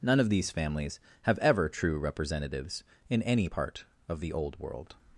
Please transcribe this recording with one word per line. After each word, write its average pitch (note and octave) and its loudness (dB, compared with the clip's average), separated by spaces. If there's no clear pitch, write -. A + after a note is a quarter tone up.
None B2+ 4
of A#2 4
these F#2+ 2
families D2+ -2
have A#2 4
ever G2+ 4
true D#2+ 0
representatives D2 -4
in A2+ 2
any A2+ 2
part - -4
of D#2+ -4
the D#2+ -4
Old D2 -4
World." C#2+ -10